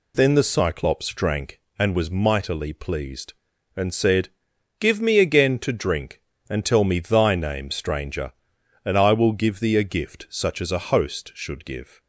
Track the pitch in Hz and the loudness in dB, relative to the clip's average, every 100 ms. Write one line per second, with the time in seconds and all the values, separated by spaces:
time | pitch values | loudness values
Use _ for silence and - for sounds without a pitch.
0 | _ - 135 143 135 - 87 - 85 73 | _ 2 4 4 2 0 0 0 -2 -2
1 | - - 87 73 67 _ _ - 104 90 | -6 -2 -2 -2 -6 _ _ -2 0 0
2 | 80 92 107 107 - 80 76 76 - 80 | -2 0 0 0 -2 -6 -6 -8 -6 -6
3 | 69 65 - _ _ _ _ - 92 - | -6 -12 -16 _ _ _ _ -6 -4 0
4 | 98 95 90 _ _ _ _ _ 214 214 | 2 2 0 _ _ _ _ _ 0 2
5 | 226 214 185 147 135 127 - 117 95 78 | 2 4 6 4 4 0 -4 -4 -2 -2
6 | 67 - _ _ _ 107 - 113 98 90 | -4 -18 _ _ _ -4 2 4 4 0
7 | - 110 110 92 78 71 69 - - 73 | 2 2 4 2 -2 -6 -8 -8 -4 -4
8 | 71 71 64 _ _ _ _ _ 101 98 | -6 -8 -10 _ _ _ _ _ -2 4
9 | 101 110 113 104 110 98 113 107 101 87 | 4 4 2 2 -2 0 0 0 0 -4
10 | 73 - - - 87 - 85 90 - 127 | -6 -12 -12 -4 -4 -4 -4 -4 0 0
11 | 71 - - - - 67 - 64 60 _ | 0 -8 -14 -14 -12 -12 -10 -14 -14 _